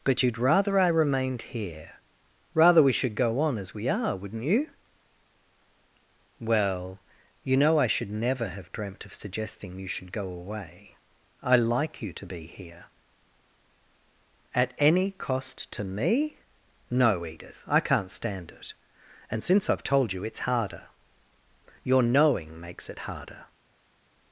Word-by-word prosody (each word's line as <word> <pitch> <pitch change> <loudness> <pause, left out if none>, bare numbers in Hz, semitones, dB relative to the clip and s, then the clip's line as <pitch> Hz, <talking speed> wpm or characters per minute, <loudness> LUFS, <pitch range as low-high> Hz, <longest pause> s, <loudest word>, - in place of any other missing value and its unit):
'But 135 -1 +2
you'd 120 -2 +1
rather 195 - +4
I 185 - +5
remained 135 -6 +1
here; 95 - -8 0.6
rather 165 0 +8
we 135 -3 +4
should 120 -5 0
go 120 +1 +1
on 150 -7 +1
as 95 -1 -8
we 110 +4 -4
are 215 +3 0
wouldn't 100 +4 -8
you?' 230 - +2 1.7
'Well, 95 -5 -1 0.4
you 130 0 +2
know 155 +3 +5
I 130 - +4
should 100 - -1
never 115 +2 -1
have 95 0 -11
dreamt 100 -2 -7
of - - -15
suggesting 100 -2 -6
you 95 0 -8
should 90 -1 -6
go 100 -4 -4
away. 90 +1 -10 0.5
I 125 0 +5
like 120 +7 0
you 100 -6 -6
to - - -10
be 85 -4 -9
here.' 85 +1 -14 1.7
'At 125 0 +1
any 180 +7 +4
cost 130 -8 -5
to - - -5
me? 175 - -1 0.5
No, 115 -8 +3
Edith; 80 -1 -13
I - - +5
can't 95 -1 0
stand 95 -4 -3
it. - - -9 0.6
And 110 0 -3
since 190 +2 +5
I've - - +1
told 135 -7 +2
you 95 0 -6
it's 110 - -3
harder. 120 -5 -2 1.0
Your 130 0 +4
knowing 120 - +3
makes 85 +1 -7
it - - -10
harder.' - - -10
115 Hz, 145 wpm, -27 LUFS, 95-140 Hz, 1.7 s, rather